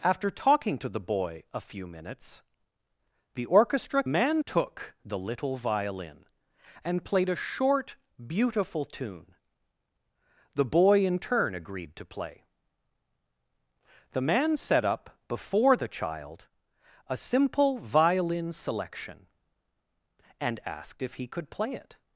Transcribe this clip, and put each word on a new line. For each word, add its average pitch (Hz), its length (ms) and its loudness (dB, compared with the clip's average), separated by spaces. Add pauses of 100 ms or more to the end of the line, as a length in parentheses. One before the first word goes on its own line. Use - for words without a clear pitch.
After 185 280 2
talking 269 480 2
to 131 100 -6
the 104 100 -4
boy 90 440 -4 (100)
a 120 80 -6
few 95 240 -10
minutes, 85 560 -14 (920)
the 123 100 -4
orchestra 226 600 4
man 247 380 2
took - 500 -2 (100)
the 101 140 -4
little 123 380 -4
violin 101 680 -4 (600)
and 175 200 -2
played 185 240 0
a 175 140 -2
short, 262 540 -2 (280)
beautiful 185 600 0
tune. 101 500 -10 (1200)
The 139 100 2
boy 190 400 6
in 180 140 0
turn 180 340 0
agreed 87 440 -10
to 95 80 -12
play. 85 400 -10 (1700)
The 131 80 0
man 262 360 2
set 127 280 2
up - 420 -4
before 226 500 4
the 117 120 -4
child 80 580 -8 (640)
a 131 80 -2
simple 269 600 2
violin 170 760 2
selection 92 720 -8 (1120)
and 120 240 -2
asked - 380 -8
if 127 120 -6
he 123 120 -8
could 160 240 -10
play 233 220 -4
it. - 240 -14 (180)